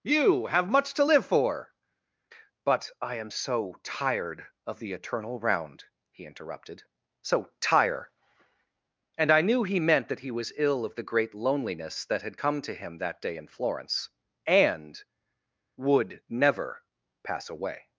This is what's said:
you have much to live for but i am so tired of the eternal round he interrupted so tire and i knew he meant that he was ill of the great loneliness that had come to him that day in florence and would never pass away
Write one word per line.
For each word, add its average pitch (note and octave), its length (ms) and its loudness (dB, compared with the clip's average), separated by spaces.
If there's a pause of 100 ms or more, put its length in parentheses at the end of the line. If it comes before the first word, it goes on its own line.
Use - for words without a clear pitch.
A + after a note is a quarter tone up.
you G3+ 440 4
have F3 200 2
much C4+ 280 2
to C#4+ 100 4
live D4 220 6
for A#2+ 480 2 (880)
but - 260 2 (120)
i B2 140 -6
am A2 160 -8
so G#2+ 520 -4
tired F2+ 640 -4 (200)
of A2 120 -8
the G2+ 160 -8
eternal A2+ 460 -6
round E2+ 460 -2 (260)
he F2 140 -16
interrupted D#2 580 -12 (400)
so B2 260 -2 (100)
tire G#2+ 520 2 (1040)
and D3+ 140 2
i D#3 100 6
knew A3+ 220 2
he F#3 160 0
meant D#3 300 2
that B2+ 100 -4
he C3 100 -8
was A#2 260 -4
ill C#3+ 300 0
of G2+ 80 -8
the A#2 80 -8
great A2+ 320 0
loneliness G#2+ 720 -4
that G2+ 160 -2
had G2+ 160 -10
come D3 280 -2
to G2+ 120 -8
him E2+ 240 -10
that F2 220 -6
day E2+ 160 -4
in D2+ 100 -12
florence E2 640 -6 (360)
and G2 560 2 (760)
would B2+ 520 2
never A#2 540 0 (400)
pass - 260 -2
away D#2+ 360 -6 (140)